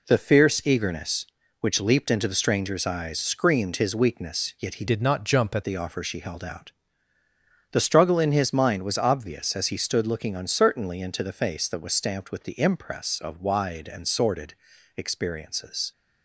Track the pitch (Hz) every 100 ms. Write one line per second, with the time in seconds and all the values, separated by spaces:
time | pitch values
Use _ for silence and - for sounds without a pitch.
0 | - 113 - 143 151 - 147 127 101 82
1 | - - - _ _ _ 110 - 101 139
2 | - 110 101 95 - 101 95 92 - 87
3 | 82 80 - - 175 143 95 - 104 110
4 | 123 - 85 - - - 98 - 101 110
5 | 127 147 104 139 107 107 107 95 85 -
6 | 87 - 92 80 90 - - _ _ _
7 | _ _ _ _ _ _ _ 123 - 156
8 | 180 170 156 143 135 135 131 101 95 104
9 | 120 139 98 73 - 98 - 95 - 120
10 | 110 113 113 92 92 - 220 - 92 87
11 | 92 - 95 - 110 78 - 87 87 -
12 | 113 98 - 90 - - 160 175 - -
13 | - - 80 82 95 101 95 82 - 95
14 | 82 - 117 80 78 - _ - _ -
15 | - - 90 80 78 - - - - _
16 | _ _